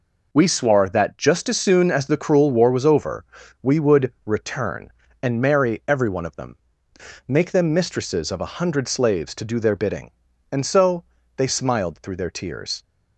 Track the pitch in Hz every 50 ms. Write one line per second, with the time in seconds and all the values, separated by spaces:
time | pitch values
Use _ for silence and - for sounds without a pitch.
0 | _ _ _ _ _ _ _ 139 185 175 - - 127 113 104 101 98 95 92 107
1 | 101 - - _ - 139 175 - - - 226 - - 208 180 180 180 175 143 143
2 | 135 - 151 139 - - 156 143 147 147 127 113 117 123 127 127 123 156 151 131
3 | - 76 57 53 - _ - - - - _ _ - 127 143 165 147 143 147 139
4 | 123 120 _ _ _ 110 107 101 _ - - 135 120 95 65 - - - _ _
5 | _ _ _ _ - 123 117 117 123 139 147 143 135 120 110 - _ - 147 131
6 | 127 107 92 87 85 82 _ - 67 60 60 _ _ _ _ _ _ _ _ _
7 | - - - - _ - 123 156 175 175 - 190 175 160 151 175 170 - - 120
8 | - - - 87 78 - 98 85 90 - - - 175 180 147 143 127 - - -
9 | 127 113 101 85 76 - - - 110 107 117 117 104 110 101 - 107 98 87 73
10 | 58 60 _ _ _ _ _ _ _ _ - 135 135 - - 196 185 185 180 175
11 | _ _ _ _ _ _ _ - 131 131 - - 127 131 123 110 95 85 80 _
12 | - 101 92 87 92 82 _ - 101 87 67 53 50 - - - _ _ _ _
13 | _ _ _